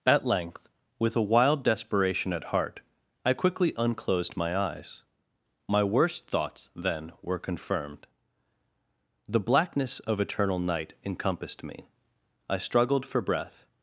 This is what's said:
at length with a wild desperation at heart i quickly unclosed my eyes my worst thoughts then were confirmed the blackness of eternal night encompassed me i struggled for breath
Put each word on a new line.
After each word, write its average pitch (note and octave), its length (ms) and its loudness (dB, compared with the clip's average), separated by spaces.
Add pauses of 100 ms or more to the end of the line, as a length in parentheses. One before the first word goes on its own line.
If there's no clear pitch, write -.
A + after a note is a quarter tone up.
at C3+ 200 4
length F2+ 420 -2 (300)
with A2+ 180 0
a A#2+ 60 4
wild B2 420 4
desperation G2 720 0
at E2 120 -4
heart - 340 -4 (440)
i C3 100 2
quickly F3+ 440 0
unclosed A2 580 0
my E2+ 220 0
eyes F2+ 460 -6 (640)
my G#2 160 2
worst B2 420 2
thoughts - 480 -4
then E2+ 380 -4 (100)
were F2+ 160 -2
confirmed E2+ 680 -6 (1200)
the G#2+ 140 2
blackness C#3 600 0
of G#2 200 -2
eternal G2 360 0
night F2 360 -2 (100)
encompassed F2+ 600 -4
me - 240 -12 (600)
i F#2+ 100 0
struggled B2+ 460 0
for - 160 -2
breath F2+ 440 -4 (180)